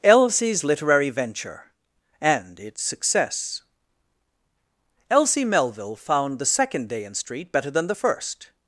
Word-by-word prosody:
Elsie's 230 -3 +6
Literary 145 -1 +2
Venture, 125 -5 -7 0.5
and 125 -13 0
Its 105 +2 -11
Success - - -1 1.5
Elsie 285 0 +4
Melville 115 - -1
found 140 +3 -2
the 140 - -6
second 265 - +1
day 115 -3 -6
in 100 -1 -15
Street 170 - -7
better 140 -2 -1
than 160 +3 -1
the 210 - -2
first. 210 +4 -3
145 Hz, 125 wpm, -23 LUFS, -, 1.5 s, Elsie's